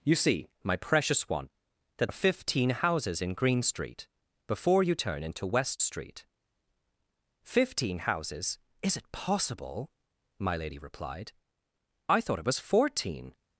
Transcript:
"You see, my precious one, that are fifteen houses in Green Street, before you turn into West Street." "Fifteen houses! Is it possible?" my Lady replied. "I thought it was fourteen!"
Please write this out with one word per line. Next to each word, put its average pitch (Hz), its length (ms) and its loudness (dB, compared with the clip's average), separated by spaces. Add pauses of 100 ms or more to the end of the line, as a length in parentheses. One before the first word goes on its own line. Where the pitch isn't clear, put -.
"You 156 120 4
see, 98 320 2 (160)
my 92 140 2
precious - 520 2
one, 69 200 -2 (480)
that 123 120 0
are - 60 -6
fifteen 143 580 2
houses 127 520 0
in 90 120 -2
Green 127 280 2
Street, - 460 -4 (400)
before 185 360 4
you 175 120 2
turn 76 280 -4
into 80 220 -6
West 120 380 0
Street." - 460 -6 (1160)
"Fifteen 123 580 2
houses! 80 580 -4 (240)
Is 190 140 0
it - 160 -14
possible?" 117 760 -4 (480)
my 92 180 0
Lady 76 220 -6
replied. 73 540 -10 (760)
"I 208 120 4
thought 113 180 -2
it 78 60 -8
was 123 140 2
fourteen!" 85 760 0 (240)